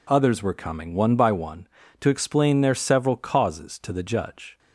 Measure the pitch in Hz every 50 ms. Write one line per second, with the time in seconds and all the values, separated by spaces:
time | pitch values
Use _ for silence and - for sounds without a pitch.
0 | _ - 139 143 135 127 113 - 98 98 85 - - 82 80 80 82 85 85 92
1 | 107 113 120 120 123 113 104 87 80 78 78 85 92 _ _ _ - - _ _
2 | - 143 139 - - - - 147 147 147 143 139 139 135 127 - - - 139 131
3 | 123 131 123 - - - - 139 117 92 76 76 - - - - - - 90 90
4 | 87 87 113 104 80 - - - - - - _ _ _